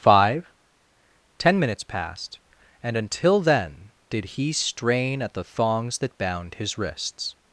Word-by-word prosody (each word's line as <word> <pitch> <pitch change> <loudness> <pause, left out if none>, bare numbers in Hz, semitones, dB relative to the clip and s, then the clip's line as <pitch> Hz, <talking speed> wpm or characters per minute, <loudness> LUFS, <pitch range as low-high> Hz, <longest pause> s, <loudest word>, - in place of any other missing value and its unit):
Five, 100 - +6 0.9
ten 175 +3 +6
minutes 125 - 0
passed, - - -7 0.4
and 120 -1 -4
until 170 - +3
then 100 - +1 0.2
did 110 -4 -3
he 140 +9 -3
strain 130 -1 +1
at - - -4
the 90 - -6
thongs 115 +4 -1
that 135 -2 -5
bound 90 -2 -4
his 105 -3 -4
wrists. - - -4
115 Hz, 135 wpm, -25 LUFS, 100-140 Hz, 0.9 s, Five